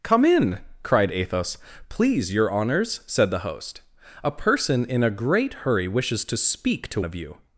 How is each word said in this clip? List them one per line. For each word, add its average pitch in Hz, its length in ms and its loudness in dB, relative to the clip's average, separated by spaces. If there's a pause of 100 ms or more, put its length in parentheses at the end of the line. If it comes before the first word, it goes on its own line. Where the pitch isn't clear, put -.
"Come 233 220 4
in," 247 340 4 (240)
cried 104 280 4
Athos. 90 460 -2 (320)
"Please 160 440 0
your 107 180 4
honors," 123 560 -2
said 104 240 2
the 92 80 -2
host, 90 420 -10 (420)
"a 147 80 0
person 147 540 0
in 123 180 0
a 113 80 2
great 151 420 0
hurry 101 340 -2
wishes 113 380 -2
to 117 120 -4
speak - 520 -2
to - 160 -2
of 85 100 -6
you." 78 240 -10 (200)